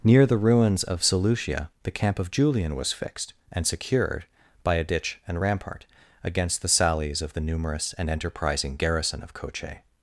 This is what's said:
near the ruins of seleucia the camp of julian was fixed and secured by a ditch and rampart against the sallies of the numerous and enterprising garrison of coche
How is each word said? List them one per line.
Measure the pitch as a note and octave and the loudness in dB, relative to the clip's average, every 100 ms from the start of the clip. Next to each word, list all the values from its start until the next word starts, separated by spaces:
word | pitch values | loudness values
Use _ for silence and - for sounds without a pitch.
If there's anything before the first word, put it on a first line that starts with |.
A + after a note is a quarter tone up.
near | A2 C3 | 8 8
the | C3+ A#2 | 8 4
ruins | A2 A#2+ A2+ F#2+ | 6 6 4 2
of | - F2 | -2 -2
seleucia | - F#2+ G2+ A#2+ - - D2+ _ | 0 2 2 0 -2 -6 -8 _
the | - | -10
camp | - G#2 G2 | -2 -2 -2
of | F2+ | -4
julian | - D3 B2 E2 | 0 2 2 -2
was | C2+ C2 | -4 -4
fixed | - - - - _ _ | -6 -8 -10 -14 _ _
and | F2+ E2 | -4 -2
secured | E2+ - B2+ G2+ - - _ _ _ | -4 -2 0 0 -4 -10 _ _ _
by | F2+ | 0
a | E2+ | 0
ditch | D#2+ E2 - - - | 0 -2 -4 -10 -8
and | E2+ | -2
rampart | G2 G2+ - - - _ _ _ | 0 0 -6 -14 -18 _ _ _
against | F2 F2 F2 - | -4 -2 -2 -2
the | F2+ | 0
sallies | - E2+ D#2+ D2+ D2 | 2 4 2 -2 -4
of | D#2 | -6
the | - | -4
numerous | D#2 D#2+ D#2+ D2+ - - | -2 -2 -2 -4 -6 -4
and | D#2+ | -4
enterprising | D#2+ E2+ - D#2 D2 C#2 C2+ | -2 -4 -4 -2 -2 -4 -2
garrison | E2 E2 D#2 D2+ | 0 0 -2 -8
of | - | -14
coche | - - - D#2 - _ _ | -12 -10 -10 -12 -14 _ _